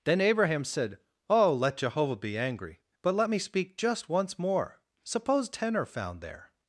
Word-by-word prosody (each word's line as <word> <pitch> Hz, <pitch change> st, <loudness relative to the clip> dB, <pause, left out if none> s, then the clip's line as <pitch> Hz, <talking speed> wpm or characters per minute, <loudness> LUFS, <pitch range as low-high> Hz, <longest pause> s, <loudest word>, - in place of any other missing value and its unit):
Then 165 Hz, +5 st, +3 dB
Abraham 195 Hz, -8 st, +4 dB
said, 110 Hz, -7 st, -3 dB, 0.3 s
"Oh, 215 Hz, -1 st, +7 dB
let 135 Hz, +1 st, 0 dB
Jehovah 135 Hz, +1 st, 0 dB
be 110 Hz, -2 st, -6 dB
angry, 110 Hz, -9 st, -4 dB, 0.2 s
but 180 Hz, -, +2 dB
let 220 Hz, +2 st, +2 dB
me 215 Hz, -2 st, 0 dB
speak 190 Hz, -1 st, -3 dB
just 230 Hz, -5 st, -1 dB
once 190 Hz, +3 st, 0 dB
more. 185 Hz, +1 st, -2 dB, 0.2 s
Suppose 250 Hz, +2 st, 0 dB
ten 225 Hz, 0 st, -3 dB
are 200 Hz, -, +1 dB
found 90 Hz, -2 st, -8 dB
there?" 85 Hz, -2 st, -14 dB
180 Hz, 180 wpm, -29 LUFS, 130-210 Hz, 0.3 s, Oh